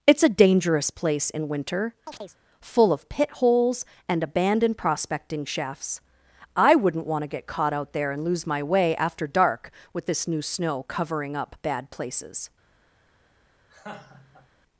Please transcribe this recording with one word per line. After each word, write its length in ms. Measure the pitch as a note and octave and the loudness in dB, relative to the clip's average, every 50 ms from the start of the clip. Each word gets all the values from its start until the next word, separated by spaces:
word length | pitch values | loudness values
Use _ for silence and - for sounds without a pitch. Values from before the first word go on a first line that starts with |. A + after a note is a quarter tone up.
| _ | _
It's 160 | - D4 - E4 | 6 6 6 4
a 60 | C#4+ | 2
dangerous 600 | F#3+ - G3+ F#3+ F#3+ F#3 - F3 D#3+ D3 C#3 - | 6 6 6 8 8 4 4 2 0 0 0 -4
place 400 | _ - - D#3+ D3+ D3 - - | _ -4 -2 -2 -2 -2 -4 -6
in 180 | - D3+ D#3 | -6 -6 -6
winter, 460 | C#3+ D3 D3 C#3 - F3+ F#3 G#3+ A#3 _ _ _ D#4 D4 - G#3 F3 _ _ _ _ _ _ | -4 -6 -6 -6 -4 -4 -4 -4 -6 _ _ _ -16 -14 -14 -18 -20 _ _ _ _ _ _
full 320 | - - - A#3+ A3+ G3 | -20 -2 4 4 4 6
of 160 | D3+ C#3 _ _ | 4 0 _ _
pit 220 | - - C#4+ - | -2 -2 -2 -2
holes 560 | - - B3+ A#3+ A#3+ A#3+ A#3+ B3 B3 - - _ - _ _ | 0 0 2 4 4 4 2 2 -2 -4 -10 _ -20 _ _
and 160 | - F3+ E3 | -2 -2 -2
abandoned 540 | E3 D3 _ F3 F3+ G3 G#3+ A3+ A#3 A3+ A3 | -2 -2 _ 0 2 2 2 2 2 0 -2
prospecting 720 | - - E3+ D3+ - - _ D#3 D3 _ _ D#3+ D3+ D3 | 0 -2 -2 -2 -2 -4 _ -8 -8 _ _ -8 -6 -6
shafts. 560 | - - E3+ D3 C3 C#3 - - - - - _ _ _ _ _ _ _ _ - _ _ | -6 -6 -6 -6 -6 -8 -10 -10 -12 -12 -12 _ _ _ _ _ _ _ _ -20 _ _
I 200 | - G#3+ C4 E4 | 4 6 6 6
wouldn't 320 | D4 G3+ F3+ D#3 E3 D#3 | 6 4 2 0 0 -4
want 160 | D3+ D#3 D3+ | -4 -4 -4
to 60 | D3+ C#3+ | -4 -6
get 180 | D3+ C3+ - | -8 -10 -10
caught 260 | - - - D#3 D3 | -10 -4 -2 -2 0
out 220 | D3 D3 C#3+ - - | 0 -2 -6 -6 -4
there 160 | D3+ D3 C#3 | -4 -4 -4
and 120 | C#3 C#3+ | -4 -4
lose 240 | D#3 E3+ F3+ E3 - | -2 -2 -4 -4 -2
my 160 | D#3+ D3 C#3+ | -4 -4 -4
way 320 | D3 D3 F#3 G3 F3+ E3 D#3+ | -2 0 2 2 2 2 0
after 300 | - D#3+ E3+ - - D#3+ | 0 -2 -4 -4 -6 -8
dark 440 | C#3+ - F#3 F#3 D3 A2+ - - - _ - - _ _ | -2 2 2 2 2 2 -4 -12 -20 _ -20 -20 _ _
with 100 | C3 - | -8 -4
this 240 | - D#3+ - - E3+ | -4 -4 -4 -2 -4
new 140 | E3 D3+ | -4 -4
snow 420 | D3 - - - F3 D#3+ D3 C3 C3+ | -4 -6 -6 -4 -4 -4 -4 -6 -8
covering 480 | - - - E3+ D#3 E3 D3+ C#3+ C#3 C#3+ | -8 -6 -6 -4 -4 -4 -6 -6 -6 -6
up 220 | D3 B2+ _ - - | -8 -8 _ -12 -10
bad 280 | - D3 C#3 B2 C3+ - | -6 -6 -6 -6 -8 -12
places." 600 | - - D3 B2 - - - D#2+ - - - - _ _ _ _ _ _ _ _ _ _ _ _ _ _ _ _ _ _ _ _ _ _ _ _ _ - - G#3+ - - - - - - - _ _ B2+ _ _ _ _ _ _ _ | -12 -10 -10 -8 -8 -12 -14 -12 -14 -14 -16 -16 _ _ _ _ _ _ _ _ _ _ _ _ _ _ _ _ _ _ _ _ _ _ _ _ _ -18 -18 -16 -16 -16 -20 -20 -20 -20 -20 _ _ -20 _ _ _ _ _ _ _